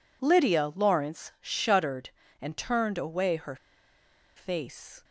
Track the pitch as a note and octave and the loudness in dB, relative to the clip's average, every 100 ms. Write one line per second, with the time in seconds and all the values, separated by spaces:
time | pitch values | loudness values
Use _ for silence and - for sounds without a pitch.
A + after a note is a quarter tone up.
0 | _ _ C4+ F4+ C#4 E3 D3+ E3 G3+ E3+ | _ _ 4 4 6 2 0 2 2 4
1 | C#3+ D#3+ - _ - - - G3 D#3 C3 | 0 -8 -16 _ -10 -4 2 2 2 -6
2 | - _ _ _ C#3+ D#3 - A#3 A3 F#3+ | -10 _ _ _ -10 -8 -2 0 0 -2
3 | D3+ E3 F#3+ E3 - C3 _ _ _ _ | -4 -2 0 0 -4 -12 _ _ _ _
4 | _ _ _ - - F3 B2+ - - - | _ _ _ -14 -6 -4 -4 -12 -18 -20
5 | _ | _